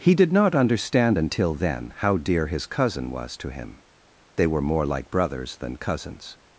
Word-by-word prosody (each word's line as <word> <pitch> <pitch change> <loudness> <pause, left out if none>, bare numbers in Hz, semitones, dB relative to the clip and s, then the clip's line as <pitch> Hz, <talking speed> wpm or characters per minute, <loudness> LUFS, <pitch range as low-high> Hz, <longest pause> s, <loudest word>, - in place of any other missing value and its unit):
He 180 +1 +7
did 185 -2 +5
not 200 -3 +5
understand 120 - +3
until 80 +1 0
then - - -3
how 100 -1 +2
dear 85 -1 0
his 75 -4 -4
cousin 65 -2 -2
was 65 -1 -8
to - - -9
him. - - -13 0.5
They - - +4
were 80 -2 0
more 75 +1 0
like 70 -2 -4
brothers 70 -9 -2
than 60 +1 -8
cousins. - - -8
80 Hz, 180 wpm, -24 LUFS, 70-115 Hz, 0.5 s, He